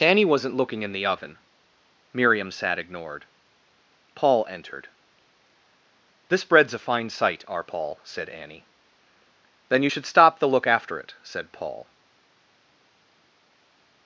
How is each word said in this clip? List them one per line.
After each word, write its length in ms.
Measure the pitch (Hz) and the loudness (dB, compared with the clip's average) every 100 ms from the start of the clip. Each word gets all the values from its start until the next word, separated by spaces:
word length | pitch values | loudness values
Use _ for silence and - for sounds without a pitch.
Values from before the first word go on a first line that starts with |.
Annie 240 | 160 196 | 4 4
wasn't 300 | 196 139 123 | 4 2 0
looking 260 | 127 131 110 | -4 -4 -4
in 120 | 104 | -8
the 120 | 98 | -4
oven. 320 | 98 90 76 78 _ _ _ _ _ _ _ | -2 -4 -8 -20 _ _ _ _ _ _ _
Miriam 380 | 123 120 110 95 | 0 2 2 -2
sat 300 | - 95 87 | -6 -4 -4
ignored. 480 | 85 90 80 73 - _ _ _ _ _ _ _ _ | -6 -12 -12 -14 -18 _ _ _ _ _ _ _ _
Paul 320 | - 143 123 107 | 0 2 2 0
entered. 400 | 90 78 67 - _ _ _ _ _ _ _ _ _ _ _ _ _ _ | -10 -14 -16 -18 _ _ _ _ _ _ _ _ _ _ _ _ _ _
"This 160 | 185 | -2
bread's 300 | - 165 131 | 4 4 4
a 60 | 120 | -2
fine 320 | - 120 113 | -4 -4 -4
sight, 340 | - 107 82 - | -2 -2 -2 -8
our 160 | 90 | -8
Paul," 360 | - 85 76 80 | -8 -8 -8 -10
said 240 | - - 80 | -14 -12 -12
Annie. 380 | 80 73 80 _ _ _ _ _ _ _ _ _ _ _ | -12 -16 -18 _ _ _ _ _ _ _ _ _ _ _
"Then 140 | 127 | 0
you 80 | 139 | 0
should 180 | 147 - | -4 2
stop 320 | - 165 - | 6 6 6
the' 80 | 143 | 2
look 220 | 131 131 | 2 2
after 300 | 113 - 78 | 0 0 -12
it," 140 | - - | -12 -20
said 280 | - 90 76 | -12 -12 -12
Paul. 380 | - 80 55 - _ _ _ _ _ _ _ _ _ _ _ _ _ _ _ _ _ _ _ _ _ | -12 -12 -12 -18 _ _ _ _ _ _ _ _ _ _ _ _ _ _ _ _ _ _ _ _ _